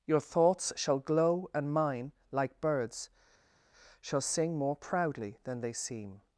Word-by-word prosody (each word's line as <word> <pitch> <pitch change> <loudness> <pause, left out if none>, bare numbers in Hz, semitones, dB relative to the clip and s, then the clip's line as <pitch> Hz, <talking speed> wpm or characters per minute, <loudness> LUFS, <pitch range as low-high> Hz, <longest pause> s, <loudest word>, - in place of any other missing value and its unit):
Your 155 -1 +5
thoughts 175 +4 +3
shall 145 -3 +2
glow, 165 +5 +2
and 145 -1 -1
mine, 145 -4 0 0.2
like 135 -1 -1
birds. 140 -7 -1 0.9
Shall 140 - -1
sing 160 +3 +1
more 140 0 0
proudly 140 - -3
than 125 -2 -7
they 120 -1 -4
seem. 105 -5 -7
145 Hz, 140 wpm, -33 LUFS, 125-160 Hz, 0.9 s, Your